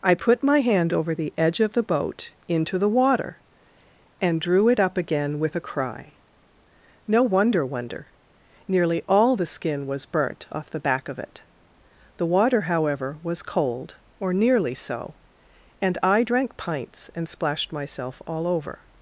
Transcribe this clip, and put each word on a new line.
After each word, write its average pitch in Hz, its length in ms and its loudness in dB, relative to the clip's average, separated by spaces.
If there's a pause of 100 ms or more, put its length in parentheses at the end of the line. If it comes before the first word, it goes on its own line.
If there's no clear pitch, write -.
I 180 120 6
put 240 260 2
my 285 200 4
hand 185 320 2
over 165 200 -2
the 156 240 -4
edge 165 220 2
of 214 140 2
the 233 100 2
boat - 480 -4 (160)
into 165 320 0
the 208 100 2
water 254 480 0 (840)
and 165 220 2
drew 185 260 4
it 240 120 4
up 185 180 2
again 147 400 -2
with 151 180 -2
a 170 60 -4
cry. - 520 -6 (960)
No 220 140 4
wonder 202 420 2
wonder: 127 440 -6 (580)
nearly 170 440 2
all 226 260 6
the 185 100 -2
skin 143 400 -4
was 139 200 -4
burnt - 480 -2
off 156 160 -8
the 156 100 -8
back 135 300 -2
of 123 100 -8
it. - 220 -14 (760)
The 175 100 -2
water, 208 360 4
however, 151 600 0
was 170 200 -4
cold, 131 540 -2 (260)
or 185 100 -2
nearly 196 420 2
so, - 420 -8 (680)
and 185 180 0
I 196 220 4
drank 247 340 0
pints - 600 -8
and 170 120 -4
splashed - 440 -4
myself 139 560 -8
all 165 180 -4
over. 165 360 -4 (200)